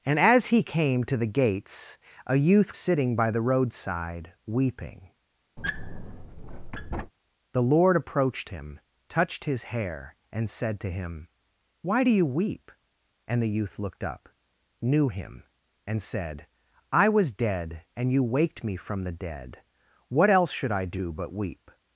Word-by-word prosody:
And 145 +3 +2
as 230 +5 +8
he 230 -2 +5
came 140 -6 +1
to 135 +3 -1
the 115 0 0
gates, 105 -4 -1 0.3
a 130 - +1
youth 185 +8 +5
sitting 140 -10 +2
by 115 -1 +2
the 115 0 0
roadside, 90 -10 -2
weeping. 110 -6 -3 2.4
The 125 - +2
Lord 170 +8 +6
approached 135 -7 -1
him, 75 -6 -13 0.3
touched - - -1
his 135 -6 -3
hair, 90 - -7 0.2
and 110 +1 -4
said 110 0 -2
to 100 - -5
him: 85 -3 -9 0.5
'Why 220 +9 +2
do 250 - +5
you 195 -7 +5
weep?' 170 +10 -3 0.5
"And 120 +1 0
the 110 - 0
youth 105 -1 -4
looked 100 -3 -7
up, - - -8 0.5
knew 140 +4 +3
him, 100 -6 -10 0.5
and 110 +1 -2
said: 85 -7 -5 0.5
'I 210 - +7
was 210 - +3
dead, 90 -7 -3
and 125 +1 -1
you 135 +1 +4
waked 135 +7 0
me 105 -5 -4
from 95 +2 -6
the 90 -1 -5
dead. 80 -8 -11 0.5
What 170 +11 +5
else 185 -4 +5
should 130 -6 -2
I 95 -2 -1
do 90 -1 -6
but 75 - -8
weep?'" 100 -3 -7
115 Hz, 150 wpm, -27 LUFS, 95-145 Hz, 2.4 s, as